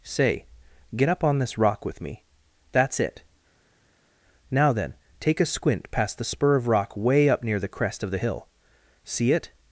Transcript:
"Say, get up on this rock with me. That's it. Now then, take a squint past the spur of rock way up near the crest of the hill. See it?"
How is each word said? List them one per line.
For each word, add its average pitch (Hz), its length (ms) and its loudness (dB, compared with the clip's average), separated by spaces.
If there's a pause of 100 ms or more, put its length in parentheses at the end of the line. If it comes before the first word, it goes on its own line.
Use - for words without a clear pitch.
"Say, - 440 0 (480)
get 135 140 2
up 175 140 -2
on 143 160 2
this 127 180 -4
rock 107 280 0
with - 160 -8
me. 73 240 -12 (460)
That's 131 280 0
it. - 240 -4 (1300)
Now 139 220 4
then, 87 220 -4 (240)
take - 220 0
a 170 40 4
squint - 460 -2
past - 280 -2
the 117 60 -6
spur 143 300 2
of 120 120 0
rock 104 280 2
way 135 340 4
up 127 140 2
near 110 160 -2
the 95 100 -4
crest - 340 -4
of 98 80 -6
the 92 80 -2
hill. 92 320 -4 (560)
See 120 280 0
it?" - 200 -2 (200)